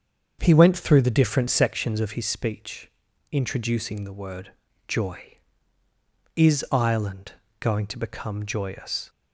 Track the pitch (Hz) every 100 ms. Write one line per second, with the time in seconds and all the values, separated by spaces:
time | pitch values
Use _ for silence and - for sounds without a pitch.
0 | _ _ _ _ - 156 175 180 - 147
1 | 123 113 117 - 123 - 127 - 120 107
2 | 107 - - - 117 110 - - - _
3 | _ _ _ 147 123 120 117 117 - 107
4 | 98 98 95 92 92 _ _ _ - 131
5 | 95 - - _ _ _ _ _ _ _
6 | _ _ _ - 160 147 - 131 117 113
7 | 104 95 - - _ _ 120 104 104 117
8 | 113 - 113 104 104 110 98 - - -
9 | - _ _